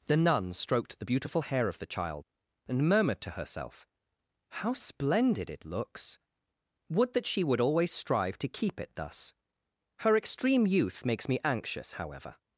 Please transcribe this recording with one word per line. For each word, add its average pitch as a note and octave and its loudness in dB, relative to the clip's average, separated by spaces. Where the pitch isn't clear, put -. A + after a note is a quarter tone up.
The D3+ 2
nun C3 2
stroked - -2
the G#2+ -6
beautiful C3 0
hair B2+ 0
of - -6
the - -8
child D#2+ -4
and C3+ 2
murmured F#3+ 2
to F2+ -8
herself, D2+ -10
"How A3+ -4
splendid D#3+ 0
it D2 -12
looks! - -6
Would A#3+ 0
that A#3+ 0
she - 0
would B2+ 4
always D#3 4
strive G2 0
to C3+ -2
keep - -4
it - -10
thus. - -8
Her A3 4
extreme B3+ 2
youth F3 2
makes A#2 0
me C3 2
anxious, - -2
however. D2 -10